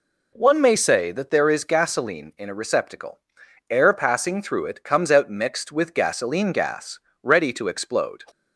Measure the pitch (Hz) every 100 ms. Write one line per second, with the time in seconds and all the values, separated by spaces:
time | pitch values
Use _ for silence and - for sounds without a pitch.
0 | _ _ _ - 240 311 269 220 - 110
1 | 87 98 135 151 151 151 - 160 165 -
2 | 117 80 76 _ 101 98 113 139 - -
3 | - - _ _ - _ _ 120 170 202
4 | 131 120 180 196 - 113 76 - - 147
5 | 170 143 117 101 123 - - 151 165 -
6 | 85 - 123 160 208 143 73 53 - -
7 | _ _ 120 165 151 - 101 - - 117
8 | 67 50 - _ _